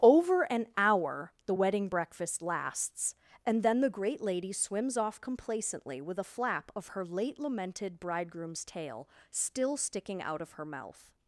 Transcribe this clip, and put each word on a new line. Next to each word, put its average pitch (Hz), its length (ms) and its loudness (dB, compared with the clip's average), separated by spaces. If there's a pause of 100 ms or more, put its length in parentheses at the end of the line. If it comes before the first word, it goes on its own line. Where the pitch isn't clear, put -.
Over 349 480 8
an 233 140 0 (120)
hour 175 540 2 (140)
the 190 80 0
wedding 190 380 2
breakfast 170 520 -4
lasts, - 720 -4 (300)
and 220 180 4
then 233 180 4
the 269 80 4
great 208 320 -2
lady 190 320 -2
swims 240 440 -2
off 214 220 -2
complacently 220 840 -6
with 170 180 -6
a 196 100 -6
flap 233 440 -4
of 196 160 -8
her 190 160 -6
late 185 320 -4
lamented 196 640 -6
bridegroom's 170 640 -6
tail 139 460 -10 (200)
still 262 460 -2
sticking 196 480 -6
out 156 180 -4
of 165 120 -10
her 151 120 -10
mouth. 135 460 -12 (160)